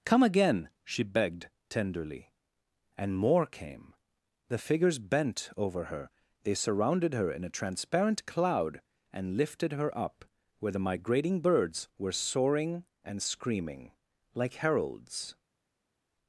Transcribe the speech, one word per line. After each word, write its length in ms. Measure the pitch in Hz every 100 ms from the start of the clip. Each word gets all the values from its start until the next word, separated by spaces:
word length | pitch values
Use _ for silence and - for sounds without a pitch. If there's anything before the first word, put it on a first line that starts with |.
"Come 200 | - 240
again!" 460 | 240 180 190 101 78 _
she 200 | - -
begged 460 | 107 107 95 85 - _ _
tenderly. 640 | 117 101 85 78 67 - _ _ _ _ _ _ -
And 180 | 101
more 300 | 95 107 175
came. 480 | 147 - 76 69 - _ _ _ _ _ _
The 80 | 117
figures 420 | - 160 180 143
bent 520 | 98 143 147 - -
over 300 | - 101 90
her, 240 | 80 76 67 _ _ _
they 120 | 104
surrounded 580 | 98 - 101 110 180 170
her 180 | 127 90
in 120 | 69
a 80 | 90
transparent 760 | - 98 92 - 175 214 220
cloud 560 | - - 180 135 80 71 _ _ _
and 240 | 95 92 98
lifted 360 | 151 - 165
her 220 | 143 147
up, 300 | - 95 _ - _ _ _
where 140 | 104
the 80 | 95
migrating 600 | 95 92 90 127 165 190
birds 480 | 165 156 87 - - -
were 120 | 95
soaring 760 | - - 135 135 147 160 175 - _
and 180 | - 101
screaming, 680 | - - 127 104 82 67 62 _ _ _ _
like 220 | - 127
heralds. 800 | - 160 135 73 55 60 - - - _ _ _ _ _ _ _ _